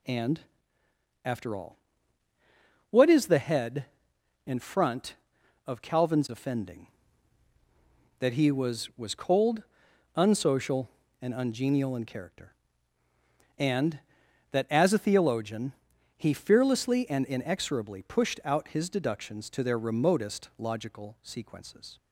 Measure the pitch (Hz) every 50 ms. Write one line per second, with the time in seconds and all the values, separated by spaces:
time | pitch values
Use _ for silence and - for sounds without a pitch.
0 | _ - 127 120 117 123 160 - - _ _ _ _ _ _ _ _ _ _ _
1 | _ _ _ _ _ 127 120 - - 117 104 95 85 - - _ _ _ _ _
2 | _ _ _ _ _ _ _ _ _ _ _ _ _ _ _ _ _ _ - 226
3 | 277 339 339 285 - - 175 139 - 139 165 139 117 120 127 143 127 _ _ _
4 | _ _ _ _ _ _ _ _ _ 139 131 120 - - - - 165 127 117 127
5 | - - - _ _ _ _ _ _ _ _ _ _ - 127 - - - 170 160
6 | 170 160 165 151 139 - 117 - - 135 123 117 98 87 85 - 90 _ _ _
7 | _ _ _ _ _ _ _ _ _ _ _ _ _ _ _ _ _ _ _ _
8 | _ _ _ _ 131 127 117 139 151 147 139 135 131 123 117 110 - - _ -
9 | 113 98 - - - - 175 202 220 233 233 220 - _ _ _ _ _ _ _
10 | _ _ _ 160 180 208 208 - - 160 135 131 - - 139 131 123 - _ _
11 | _ _ _ _ - 127 127 127 127 120 110 117 131 135 143 143 135 135 131 120
12 | 113 - - 110 90 85 _ - - - _ _ _ _ _ _ _ _ _ _
13 | _ _ _ _ _ _ _ _ _ _ _ - 143 135 127 127 143 170 156 139
14 | _ _ _ _ _ _ _ _ _ _ - 135 127 _ 151 151 175 190 214 208
15 | - 214 196 196 175 143 120 113 107 101 107 107 123 139 - _ _ _ _ _
16 | _ _ _ _ - 156 139 - - - 202 240 262 269 262 - - 247 240 247
17 | 247 - 147 135 131 131 139 127 127 151 185 - - - 151 120 107 104 101 95
18 | - - - 233 247 - - - - 139 143 156 - - - 151 165 180 - 202
19 | 147 127 104 - - - 107 107 104 - - - 127 123 120 113 110 113 110 117
20 | 123 180 180 139 104 104 - - - - _ - 113 113 113 110 - 110 - 113
21 | 104 104 113 _ _ - - 120 104 - - 92 90 - - - - - - _
22 | _ _